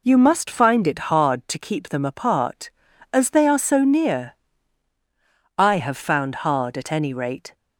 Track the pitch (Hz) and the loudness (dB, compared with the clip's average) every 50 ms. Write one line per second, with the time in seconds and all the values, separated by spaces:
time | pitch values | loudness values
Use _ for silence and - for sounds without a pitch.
0 | _ 247 262 254 254 277 339 - - - - - 240 226 233 240 196 151 - - | _ 4 4 6 6 6 4 2 -4 -12 0 2 4 4 4 2 0 -2 -2 -4
1 | - - 165 156 151 139 127 123 _ - - 156 - - 220 156 - - - 143 | -4 0 2 2 2 2 0 -2 _ -12 -12 -12 -8 -6 -8 -8 -6 -6 -4 -4
2 | 139 139 - - - 247 202 143 123 - - _ - - _ _ _ _ _ _ | -4 -4 -6 -4 -2 -2 0 0 -2 -4 -6 _ -20 -20 _ _ _ _ _ _
3 | - _ - 262 254 - - 311 302 294 294 269 - - 294 269 269 269 277 320 | -14 _ -2 0 0 2 2 2 4 4 2 0 0 0 0 2 2 2 2 2
4 | 330 254 151 127 123 127 _ _ _ _ _ _ _ _ _ _ _ _ _ _ | 0 0 -2 -4 -6 -10 _ _ _ _ _ _ _ _ _ _ _ _ _ _
5 | _ _ _ _ _ _ _ _ _ _ _ - 190 208 208 175 117 139 135 - | _ _ _ _ _ _ _ _ _ _ _ 0 2 2 2 0 -2 -6 -8 -8
6 | - - 156 143 135 135 127 - - 160 143 135 123 123 - 135 127 - 156 156 | -4 -2 -2 0 -2 -4 -8 -6 -2 -2 -2 -2 -2 -4 -6 -10 -8 -4 -4 -4
7 | 151 139 131 127 123 123 131 - _ - _ _ _ _ _ | -4 -4 -4 -6 -6 -6 -6 -8 _ -20 _ _ _ _ _